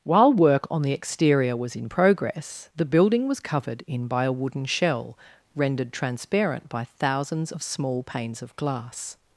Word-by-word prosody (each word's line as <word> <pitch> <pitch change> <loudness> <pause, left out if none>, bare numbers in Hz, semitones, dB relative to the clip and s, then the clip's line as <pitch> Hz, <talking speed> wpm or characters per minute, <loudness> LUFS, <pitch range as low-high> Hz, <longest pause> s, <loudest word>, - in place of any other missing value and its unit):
While 245 +7 +7
work 150 - +5
on 165 -2 -1
the 140 -1 0
exterior 140 -7 +2
was 120 0 -6
in - - -8
progress, 180 - +1
the 165 -3 -2
building 215 - +5
was 275 -1 -2
covered 135 -6 -5
in 125 -5 -5
by 125 +1 0
a 130 - +1
wooden 135 +1 -4
shell, 145 -1 0 0.4
rendered 135 -4 -2
transparent 155 - -2
by 120 -2 -6
thousands 145 +3 -2
of 170 -3 -8
small 130 -3 -3
panes 115 -2 -7
of 125 - -14
glass. 130 -5 -6
140 Hz, 165 wpm, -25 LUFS, 125-165 Hz, 0.4 s, While